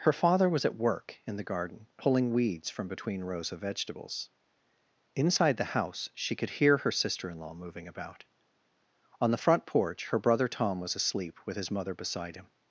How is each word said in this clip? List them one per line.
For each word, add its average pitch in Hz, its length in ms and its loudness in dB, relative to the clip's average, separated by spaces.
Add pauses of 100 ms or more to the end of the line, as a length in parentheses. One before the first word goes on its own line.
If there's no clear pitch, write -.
Her 151 120 6
father 185 360 6
was 156 160 2
at - 120 0
work 110 500 -2
in 104 80 -4
the 101 80 -4
garden, 92 420 -4 (100)
pulling 127 380 2
weeds 113 380 0
from 98 160 -6
between 95 360 -6
rows 90 280 -4
of 87 80 -10
vegetables. - 720 -8 (840)
Inside 151 420 4
the - 180 -4
house 92 400 -2
she - 200 -4
could - 160 -4
hear 143 260 6
her 135 140 0
sister - 380 -4
in 85 80 -10
law 80 160 -10
moving 85 340 -12
about. 87 360 -12 (960)
On 120 100 4
the 113 80 2
front - 300 2
porch 90 400 0
her 120 100 0
brother 117 300 4
Tom 98 340 -2
was 90 140 -6
asleep 92 500 -4
with 92 100 -4
his 95 140 -4
mother 95 240 -2
beside 87 420 -6
him. 95 120 -16 (220)